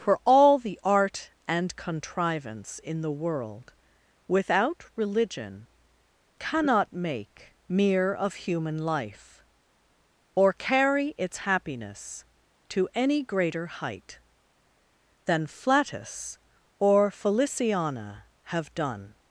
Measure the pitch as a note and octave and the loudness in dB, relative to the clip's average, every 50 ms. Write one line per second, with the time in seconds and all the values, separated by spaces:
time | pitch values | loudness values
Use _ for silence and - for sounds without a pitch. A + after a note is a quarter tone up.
0 | - G#3 G3 - _ A#3+ B3+ C#4 C#4+ C#4+ C#4+ C4+ - G#3+ F3+ - - F#3+ G3+ G3 | 4 2 2 4 _ 6 8 8 10 8 6 4 0 -6 -8 -2 0 2 4 4
1 | G3 G3 - - - - _ _ _ - E3 E3+ F3+ F3+ - - - F#3 E3 D#3 | 4 2 -2 -10 -16 -16 _ _ _ -2 0 0 0 -2 -6 -8 -6 -6 -6 -6
2 | - - - F#3 F3 E3+ D#3+ D#3 C#3 A2+ A2 G#2+ G2 - - - - D3 D#3+ D#3+ | -6 -6 -4 -2 0 0 0 -2 -6 -10 -12 -12 -12 -14 -16 -14 -10 -8 -6 -4
3 | D#3+ D#3 D3 C#3+ D#3+ E3+ D#3+ C#3 A#2+ G#2+ G#2 G#2+ B2 - _ _ _ _ _ _ | -4 -4 -4 -4 -4 -4 -2 -4 -4 -8 -10 -14 -18 -20 _ _ _ _ _ _
4 | _ _ _ _ _ - F3+ G3 F#3+ - E3+ F#3+ A3 D4 F4 _ - - _ - | _ _ _ _ _ 0 0 0 2 2 2 2 2 2 -2 _ -14 -12 _ -4
5 | G#3+ G3+ G3+ A3+ A#3 F#3+ - - A2+ G2 G2 G2 A2+ _ _ _ _ _ _ _ | -4 0 0 0 0 -2 -4 -10 -10 -10 -12 -16 -18 _ _ _ _ _ _ _
6 | _ _ _ _ _ _ _ _ - - - D#4+ D#4 C#4+ B3 G#3 F3 - - F3+ | _ _ _ _ _ _ _ _ -8 -2 0 0 2 4 4 4 2 0 -4 -4
7 | F3 E3+ C#3 A2+ G2+ _ _ - - - _ _ _ - F3 G3 G3+ G3+ F#3+ F#3 | -4 -2 -4 -4 -8 _ _ -20 -20 -20 _ _ _ -2 0 2 4 4 4 2
8 | F#3 F#3+ G3+ - F3+ G3 - - - - F3 E3 D#3+ D#3 D#3 D#3 D#3 D#3+ D#3+ D3 | 2 0 0 -2 -4 -4 -4 -6 -4 -4 -2 -2 -2 -4 -4 -4 -2 -2 -2 -2
9 | A#2+ G#2 G2+ - - - - - _ _ _ _ _ _ _ _ _ _ _ _ | -2 -6 -10 -16 -20 -20 -20 -20 _ _ _ _ _ _ _ _ _ _ _ _
10 | _ _ _ _ _ _ _ F#3 F#3+ F#3+ F#3 _ - - C4 C4 C4+ C#4 C#4 C#4+ | _ _ _ _ _ _ _ 4 4 4 4 _ -2 0 2 2 4 2 2 0
11 | C#4+ D4 - - F#3 F3+ - - - G3+ F#3+ F3+ _ - C3+ A#2+ A2 G2+ G2+ - | -2 -2 -4 -6 -6 -6 -6 -8 -2 0 0 0 _ -6 -10 -10 -10 -12 -14 -14
12 | - - - - - _ _ _ _ _ _ _ _ _ - G3+ F#3 - - A#3 | -16 -16 -16 -16 -18 _ _ _ _ _ _ _ _ _ -2 -2 -2 0 0 0
13 | B3+ C#4 D4 D4 C4 - G3+ F#3+ F3+ E3 D#3 E3 E3+ E3+ - - D#3 C3 G#2 E2+ | 0 2 0 0 -2 -2 -2 0 0 0 -2 -4 -8 -8 -10 -8 -8 -8 -8 -10
14 | _ - - - _ _ _ _ _ _ _ _ _ _ _ _ _ _ _ _ | _ -20 -20 -20 _ _ _ _ _ _ _ _ _ _ _ _ _ _ _ _
15 | _ _ _ _ _ - E3+ D#3+ D#3+ D3 - - - C4 C4+ C#4+ C#4+ - - G#2 | _ _ _ _ _ -2 0 0 -2 -6 -10 -6 0 2 2 2 2 -2 -8 -12
16 | G#2+ - - - - - - _ _ _ _ _ _ _ _ _ G3+ G3+ G3+ G3+ | -12 -12 -14 -12 -12 -14 -14 _ _ _ _ _ _ _ _ _ 2 4 6 6
17 | G3+ G3+ - - - G#3 G3+ A3+ C#4+ C#4+ - - B3+ A3 G#3 F3+ E3 D3+ C3+ A#2 | 4 2 -2 -2 -2 0 2 2 0 0 0 -2 0 0 2 0 0 -2 -4 -6
18 | G#2 G#2 G2+ G2+ - _ _ _ _ - - E3+ D#3 - _ - D#3 C3+ A#2 G2+ | -10 -12 -14 -16 -20 _ _ _ _ -4 -4 -4 -4 -4 _ -4 -4 -4 -4 -8
19 | G2 G2+ G#2+ _ _ _ | -12 -16 -20 _ _ _